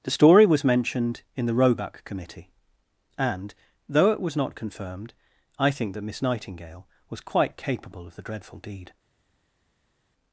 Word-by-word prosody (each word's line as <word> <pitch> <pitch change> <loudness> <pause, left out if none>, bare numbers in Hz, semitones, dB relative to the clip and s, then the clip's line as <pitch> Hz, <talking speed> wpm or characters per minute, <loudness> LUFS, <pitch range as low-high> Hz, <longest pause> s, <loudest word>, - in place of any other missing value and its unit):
The 130 - -6
story 170 +10 +9
was 155 -7 +2
mentioned 125 -2 0
in 125 - -4
the 115 - -1
Roebuck 120 -4 0
Committee; 90 -5 -12 0.7
and, 100 +2 -4 0.3
though 155 +9 +4
it 215 - -4
was 170 -5 -5
not 140 -3 -3
confirmed, 100 0 -11 0.5
I 140 - +4
think 120 -8 -5
that 105 - -9
Miss 105 0 -10
Nightingale 90 -9 -6 0.2
was - - -11
quite - - -1
capable 85 0 -8
of 85 - -21
the - - -15
dreadful 110 -3 -12
deed. 95 -3 -15
115 Hz, 150 wpm, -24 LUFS, 95-135 Hz, 0.7 s, story